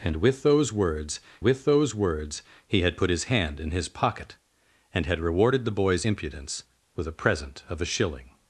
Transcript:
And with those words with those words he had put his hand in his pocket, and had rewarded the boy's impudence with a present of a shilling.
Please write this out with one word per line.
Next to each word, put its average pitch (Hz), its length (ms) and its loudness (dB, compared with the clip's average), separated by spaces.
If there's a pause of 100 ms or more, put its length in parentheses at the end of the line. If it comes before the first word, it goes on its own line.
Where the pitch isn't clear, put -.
And 80 140 -2
with 120 260 2
those 147 300 4
words 78 460 -2 (200)
with 131 260 2
those 147 300 2
words 78 460 -2 (260)
he 98 140 2
had 87 160 2
put 92 120 2
his 87 160 0
hand 80 340 -2
in 80 120 -6
his 87 180 -2
pocket, - 460 -2 (580)
and 90 120 0
had 85 160 0
rewarded 110 440 2
the 113 60 -2
boy's 95 340 2
impudence 73 600 -6 (320)
with 82 120 -6
a 82 40 -6
present 78 580 -2
of 82 120 -6
a 87 40 -2
shilling. 76 460 -4 (180)